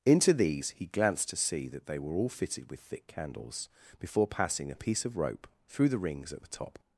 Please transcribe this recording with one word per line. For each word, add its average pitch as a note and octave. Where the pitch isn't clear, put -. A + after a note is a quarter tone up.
Into F3
these D#2
he -
glanced G2+
to -
see D2
that C2+
they D2
were D2
all A2+
fitted -
with C#2
thick -
candles A#1+
before G#2
passing D2+
a C#2
piece -
of A#2+
rope C#2
through C#3
the A#2+
rings D2
at -
the -
top. -